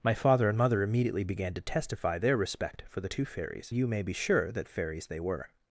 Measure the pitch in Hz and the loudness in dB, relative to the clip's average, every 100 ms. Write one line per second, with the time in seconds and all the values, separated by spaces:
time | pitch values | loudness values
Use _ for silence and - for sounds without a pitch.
0 | 117 113 139 131 107 110 123 107 101 117 | 0 2 4 6 4 4 4 4 4 2
1 | 120 95 95 95 92 87 - 82 - - | 2 0 -2 -2 -4 -6 -4 -4 -4 -2
2 | 87 85 117 127 92 - 80 - - - | -2 2 2 2 0 -2 -8 -8 -10 -8
3 | 92 - 139 101 82 - - 120 127 107 | -4 -4 -4 -4 -6 -8 -6 -2 0 0
4 | 92 90 - 175 87 113 - - 82 80 | -2 -4 2 2 2 -4 -6 -4 -4 -6
5 | - 80 87 82 - _ _ | -8 -6 -4 -4 -8 _ _